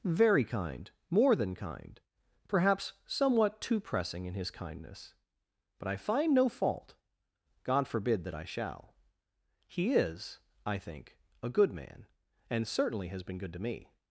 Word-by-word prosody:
"Very 200 - +6
kind, 90 - -5 0.2
more 235 +7 +7
than 95 - -1
kind, - - -10 0.5
perhaps 195 +1 +3
somewhat 225 -6 +3
too 230 -2 +1
pressing 90 - -4
in 90 - -7
his 95 -2 -3
kindness. 80 -2 -12 0.6
But - - -8
I 100 - -1
find 285 - +2
no 255 -1 +6
fault. - - -2 0.7
God 135 +1 +2
forbid 115 -3 0
that 95 - -7
I 75 +1 -7
shall. - - -7 0.7
He 195 +10 0
is, 80 - 0 0.3
I 105 -1 -1
think, 80 -9 -14 0.2
a 120 - -2
good 200 +10 +5
man, 65 -7 -13 0.4
and 115 -1 -1
certainly 100 -5 -1
has 95 -1 -7
been 95 0 -8
good 95 -2 -8
to 90 - -9
me." 115 +3 -6
115 Hz, 155 wpm, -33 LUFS, -, 0.7 s, more